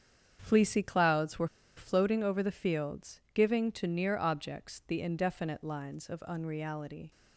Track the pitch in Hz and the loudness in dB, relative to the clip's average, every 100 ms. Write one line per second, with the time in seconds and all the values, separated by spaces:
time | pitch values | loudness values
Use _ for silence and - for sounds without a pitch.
0 | _ _ _ - - 220 208 214 - 185 | _ _ _ -20 4 6 6 2 0 4
1 | 170 156 156 - 165 _ _ - - 185 | 6 4 0 -2 -4 _ _ -20 0 4
2 | 202 220 202 190 202 - 185 156 147 - | 4 2 0 0 -2 -2 -2 0 -2 -8
3 | - - _ - 214 233 226 - 175 170 | -14 -20 _ 2 4 4 0 -2 -2 0
4 | 190 208 165 151 - 143 - - - 165 | 0 0 0 -2 -6 -10 -12 -18 -6 -4
5 | 170 165 185 - 165 151 156 147 139 147 | -2 0 -2 0 -6 -4 -6 -6 -8 -12
6 | - 165 - 170 160 156 156 151 147 160 | -10 -12 -8 -6 -6 -6 -6 -6 -8 -12
7 | 160 _ _ | -14 _ _